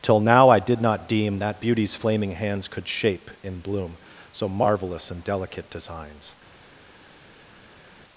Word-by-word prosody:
Till 110 -4 +4
now 120 +4 +8
I 125 - +8
did 120 -2 -1
not 110 -3 0
deem 105 -3 -1
That 105 +1 -5
Beauty's 110 -3 0
flaming 110 -4 -2
hands 100 -1 -5
could - - -11
shape - - -2
in 95 -2 -11
bloom 95 -2 -7 0.3
So 110 - -5
marvelous 95 -4 -2
and 85 -1 -12
delicate 95 -1 -7
designs. 75 -3 -11
100 Hz, 140 wpm, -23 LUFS, 95-110 Hz, 0.3 s, now